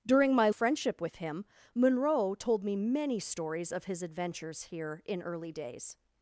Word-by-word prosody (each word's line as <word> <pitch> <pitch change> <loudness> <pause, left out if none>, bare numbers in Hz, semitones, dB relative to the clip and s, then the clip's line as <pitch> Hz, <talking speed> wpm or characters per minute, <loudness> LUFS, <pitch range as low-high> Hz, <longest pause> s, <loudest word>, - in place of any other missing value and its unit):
During 270 +3 +7
my 225 -4 +7
friendship 235 - +1
with 165 - -4
him, 165 +3 -6 0.3
Monroe 255 -5 +4
told 220 -2 +1
me 200 -1 -1
many 245 +3 0
stories 165 -1 -4
of 180 - -4
his 185 -2 -5
adventures 165 -2 -6
here 160 -2 -8
in 190 -4 -4
early 170 -1 -7
days. 155 -6 -9
190 Hz, 165 wpm, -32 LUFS, 165-240 Hz, 0.3 s, During